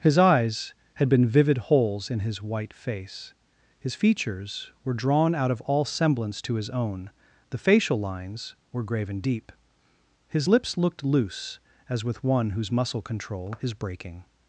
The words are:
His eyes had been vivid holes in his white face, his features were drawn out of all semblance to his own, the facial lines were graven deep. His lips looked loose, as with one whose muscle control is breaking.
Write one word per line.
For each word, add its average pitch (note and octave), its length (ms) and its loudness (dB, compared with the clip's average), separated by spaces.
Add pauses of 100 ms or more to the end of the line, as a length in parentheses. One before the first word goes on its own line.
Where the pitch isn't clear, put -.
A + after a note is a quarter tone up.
His D3+ 160 4
eyes C3+ 560 4 (220)
had C#3+ 120 2
been B2 200 6
vivid C#3+ 300 4
holes G#2+ 520 2
in A#2+ 100 -2
his G2+ 220 -4
white G#2+ 320 -6
face, - 600 -10 (480)
his C3 140 -6
features G#2 760 -2 (140)
were B2+ 80 -2
drawn C#3+ 400 2
out C3+ 160 0
of A#2+ 120 -2
all C#3+ 240 0
semblance A#2+ 580 0
to A#2+ 100 -4
his G#2+ 160 -4
own, G#2 400 -4 (400)
the C3 80 -6
facial F#3+ 420 4
lines F#2+ 560 -8 (160)
were B2 120 -4
graven G#2 360 -4
deep. A#2 320 -4 (760)
His D3+ 200 0
lips A#3 280 4
looked E3+ 280 0
loose, C3+ 560 0 (280)
as A#2 160 -4
with A#2 200 -4
one B2 280 0
whose G2+ 180 -4
muscle A#2+ 320 -2
control G2+ 600 -8
is A#2+ 120 -6
breaking. F2+ 500 -10 (240)